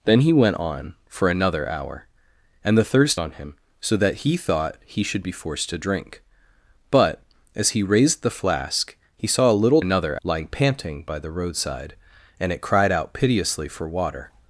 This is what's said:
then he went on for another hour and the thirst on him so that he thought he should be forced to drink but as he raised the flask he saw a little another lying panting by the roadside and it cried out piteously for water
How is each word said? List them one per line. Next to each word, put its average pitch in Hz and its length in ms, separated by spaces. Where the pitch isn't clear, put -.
then 110 160
he 160 120
went 117 240
on 78 380
for - 220
another 87 400
hour 69 380
and 107 140
the 110 60
thirst 135 380
on 80 140
him 73 220
so - 160
that 98 200
he 156 200
thought 80 480
he - 180
should 101 200
be 92 100
forced - 380
to 82 80
drink - 440
but 104 320
as 104 140
he 107 120
raised 107 400
the - 80
flask - 640
he - 100
saw 127 240
a 104 120
little 135 200
another 92 440
lying 80 240
panting 78 560
by 78 160
the 78 100
roadside 78 640
and 90 120
it 85 100
cried 98 300
out 82 220
piteously 101 540
for - 200
water 80 440